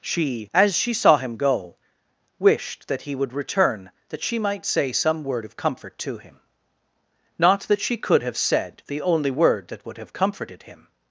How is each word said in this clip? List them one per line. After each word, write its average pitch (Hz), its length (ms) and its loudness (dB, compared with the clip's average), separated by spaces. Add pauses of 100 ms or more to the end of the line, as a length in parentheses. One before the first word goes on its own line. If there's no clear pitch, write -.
She, 127 480 -4
as 196 240 4
she - 180 -2
saw 165 240 6
him 120 200 -6
go, 107 380 0 (640)
wished - 480 2
that 135 160 -4
he 143 100 -6
would 127 200 -2
return 135 580 0 (180)
that - 140 -8
she 233 160 -4
might 202 260 -4
say 139 260 0
some 156 320 0
word 123 220 -2
of 107 100 -14
comfort 123 440 -6
to 123 180 -6
him. 78 240 -20 (960)
Not 185 260 4
that - 180 0
she 240 160 -4
could 156 260 2
have 120 140 -6
said 101 500 -2
the 147 140 -6
only 160 300 2
word 127 380 2
that 110 160 -12
would 113 140 -10
have 110 140 -12
comforted 123 500 -4
him. 85 240 -20 (240)